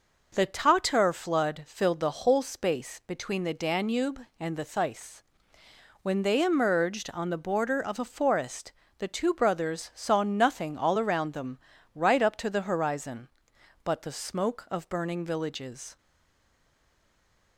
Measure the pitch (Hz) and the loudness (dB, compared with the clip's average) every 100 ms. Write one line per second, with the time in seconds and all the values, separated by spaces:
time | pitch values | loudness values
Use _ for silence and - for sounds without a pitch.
0 | _ _ _ - 190 - 285 359 - 262 | _ _ _ -2 0 2 4 4 4 4
1 | 190 165 - 165 151 156 151 - 185 165 | 2 2 -2 0 0 -4 -16 0 0 2
2 | 156 - - 277 262 - 190 135 - - | -2 0 4 4 2 -2 0 0 -4 -16
3 | - 175 - 196 170 156 165 175 214 233 | -12 -10 -4 -2 -2 -2 -2 0 0 0
4 | 269 269 247 _ 165 156 151 208 165 113 | -2 -4 -16 _ -6 -4 -4 -2 -2 -4
5 | - - _ _ _ _ - - - _ | -18 -20 _ _ _ _ -20 -20 -20 _
6 | 190 190 196 233 359 311 220 175 170 214 | -2 0 2 4 4 4 4 4 2 -2
7 | - 170 175 165 170 202 226 269 202 208 | -8 -6 -4 -4 -2 0 0 -2 -2 -6
8 | 240 - 285 190 123 - - _ _ _ | -8 0 2 2 0 -10 -16 _ _ _
9 | 196 - 339 349 226 170 160 165 - - | -8 -2 -2 4 2 2 -2 -4 -10 -10
10 | - 208 208 202 247 - 156 151 151 196 | 2 2 4 2 2 2 -8 0 2 2
11 | 220 170 156 147 127 127 _ - _ 151 | 2 0 -2 -6 -8 -10 _ -20 _ 0
12 | 175 262 220 - 220 202 190 170 156 147 | 4 6 4 0 -2 -2 0 0 0 -2
13 | 143 117 123 _ _ _ - _ - 156 | -6 -10 -14 _ _ _ -20 _ -4 -4
14 | 156 - - 185 202 240 - 180 - 175 | -4 -10 -6 -2 -2 -2 -8 -8 -4 -4
15 | 170 175 170 160 156 - 131 123 - - | -4 -4 -4 -4 -4 -6 -12 -12 -16 -18
16 | _ _ _ _ _ _ _ _ _ _ | _ _ _ _ _ _ _ _ _ _
17 | _ _ _ _ _ | _ _ _ _ _